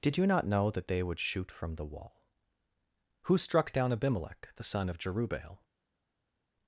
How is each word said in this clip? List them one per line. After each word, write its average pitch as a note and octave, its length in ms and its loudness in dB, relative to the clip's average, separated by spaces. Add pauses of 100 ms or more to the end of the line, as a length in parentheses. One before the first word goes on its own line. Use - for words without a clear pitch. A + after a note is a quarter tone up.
Did D3 160 2
you F3+ 80 4
not F#3+ 220 4
know G2+ 240 4
that F#2+ 160 -4
they F2+ 160 0
would F2 160 -2
shoot - 320 -4
from E2 240 -6
the D2+ 100 -6
wall? D2+ 400 -14 (960)
Who F#3 140 6
struck - 340 2
down B2+ 220 2
Abimelech A2 600 -2
the - 80 -10
son G2 260 0
of E2+ 100 -4
Jerubbaal? F#2 640 -4 (1080)